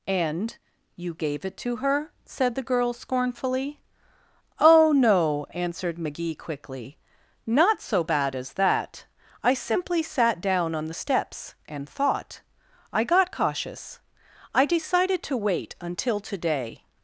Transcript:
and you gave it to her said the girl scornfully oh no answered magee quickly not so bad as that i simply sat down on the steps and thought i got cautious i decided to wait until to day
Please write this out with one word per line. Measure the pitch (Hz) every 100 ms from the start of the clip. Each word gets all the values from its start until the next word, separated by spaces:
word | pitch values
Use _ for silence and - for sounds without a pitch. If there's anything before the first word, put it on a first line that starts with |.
| -
and | 190 160 160 226 - _ _ _
you | - 175
gave | 165 151 147
it | 190 -
to | 240
her | 233 277 285 311 _
said | - - 254
the | 233
girl | 247 247 240
scornfully | 240 - 254 247 240 254 262 277 294 _ _ _ _ _ _ _ -
oh | 311 330 320
no | 285 240 190 160 147 -
answered | 180 175 170 180 165
magee | 160 147 170
quickly | 156 - 147 - 131 123 - _ _ _ _
not | - 240 370 440
so | - 196
bad | 160 151 139
as | 131 131
that | - 190 131 95 - - _ _ _
i | 240
simply | 262 - 359 349 349
sat | 311 - 233 170
down | 196 185 165
on | 160 156
the |
steps | - - 269 - - - - -
and | 147 143
thought | - 277 143 - - _ _ _ _ _
i | 208
got | 233 359 359
cautious | - 175 147 127 - - - _ _ _ - -
i | 240 277
decided | 339 - 359 370 370
to | - 254
wait | 202 170 113 -
until | 175 175 254 208
to | - 185
day | 165 147 117 - _ _